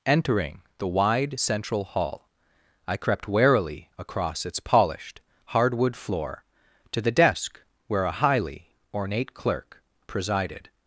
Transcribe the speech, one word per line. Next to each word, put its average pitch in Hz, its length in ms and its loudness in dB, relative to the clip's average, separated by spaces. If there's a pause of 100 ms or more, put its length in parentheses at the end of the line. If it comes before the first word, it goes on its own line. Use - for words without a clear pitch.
Entering 131 540 0 (180)
the 101 80 -2
wide 113 520 2
central 107 460 -2
hall 87 420 -4 (600)
I 92 120 -4
crept - 320 -2
warily 101 580 2 (120)
across 85 440 -4
its - 160 -8
polished, - 640 2 (240)
hardwood 123 500 2
floor - 500 -6 (480)
to 117 80 -2
the 117 100 2
desk 131 480 2 (280)
where 98 180 0
a 85 140 -4
highly 117 520 0 (200)
ornate 101 440 -4
clerk - 480 -4 (240)
presided. 95 640 -4 (160)